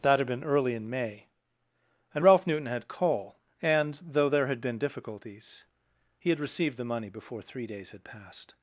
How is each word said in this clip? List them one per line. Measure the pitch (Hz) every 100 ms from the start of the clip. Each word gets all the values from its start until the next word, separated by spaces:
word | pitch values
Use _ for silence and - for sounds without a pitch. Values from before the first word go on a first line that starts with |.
That | 143 139
had | 127
been | 123
early | 151 143 127
in | 117 107
May, | 127 117 107 _ _ _ _ _ _ _ _ _
and | 151
Ralph | 180 190 -
Newton | 156 131
had | 120 -
call, | - 180 117 98 _ _ _
and, | 165 156 151 143
though | 170 143 143
there | 143 131
had | 123
been | 123 113
difficulties, | 139 - - 104 113 101 - - - _ _ _ _ _
he | 175
had | 156
received | 143 - 160 120
the |
money | 120 117 104
before | 104 - 113
three | - 131 113
days | 104 92
had | 101
passed. | - 107 95 - - _